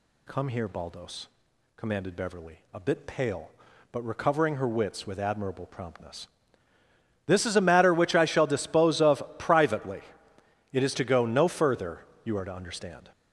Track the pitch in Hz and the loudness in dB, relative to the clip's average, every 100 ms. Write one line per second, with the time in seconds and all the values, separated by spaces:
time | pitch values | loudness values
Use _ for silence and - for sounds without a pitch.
0 | _ _ - - 135 120 107 92 87 87 | _ _ -8 -6 -4 -4 -6 -6 -10 -12
1 | 87 - - _ _ _ _ _ 113 101 | -16 -16 -18 _ _ _ _ _ -6 -4
2 | 92 90 92 87 82 82 _ 101 92 131 | -6 -8 -10 -10 -18 -20 _ -8 -4 -4
3 | - - 123 87 80 _ _ _ _ 120 | -6 -4 -4 -4 -10 _ _ _ _ -10
4 | 120 110 147 147 160 143 131 113 98 - | -8 -2 -2 0 -2 0 -2 0 -2 -4
5 | - 98 101 104 98 90 87 - 87 - | -12 -6 -4 -4 -6 -8 -16 -14 -14 -14
6 | 73 - - _ _ _ _ _ _ _ | -20 -18 -20 _ _ _ _ _ _ _
7 | _ _ - 202 240 202 180 180 185 170 | _ _ 2 2 4 2 6 6 6 4
8 | 170 175 160 170 151 143 - 160 165 151 | 4 4 4 4 2 0 0 4 4 4
9 | 151 139 - - - 160 147 104 95 92 | 4 4 -2 -10 2 4 4 0 -6 -12
10 | - _ _ _ _ _ _ 131 135 - | -14 _ _ _ _ _ _ 0 0 0
11 | 123 131 117 120 170 - 151 120 90 80 | 2 2 4 2 2 2 0 0 -6 -10
12 | - _ 117 104 92 90 90 - 90 76 | -18 _ -6 -4 -6 -10 -12 -12 -14 -16
13 | - _ _ | -20 _ _